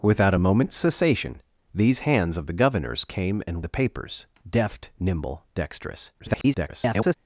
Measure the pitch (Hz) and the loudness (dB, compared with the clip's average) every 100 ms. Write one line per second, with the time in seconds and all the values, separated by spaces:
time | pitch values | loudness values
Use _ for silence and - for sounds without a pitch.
0 | 104 107 98 92 92 104 131 - 170 - | 4 4 4 4 4 4 2 0 0 2
1 | 170 117 64 - _ _ _ 92 113 127 | 2 0 -4 -12 _ _ _ 2 2 2
2 | 147 131 85 82 73 85 131 113 62 58 | 2 2 2 -2 -4 2 2 2 -4 -6
3 | - - 92 104 - 85 82 - 131 - | -6 -4 -2 -2 -4 -6 -6 -2 -2 -4
4 | - - - _ 98 117 104 - - _ | -10 -14 -16 _ -2 0 0 -6 -20 _
5 | 90 85 67 71 _ - 76 - - - | -2 -2 -4 -10 _ -6 -6 -8 -10 -10
6 | - _ - - 139 131 78 - 120 107 | -12 _ -4 0 0 0 -4 -2 -2 2
7 | 143 165 | 0 0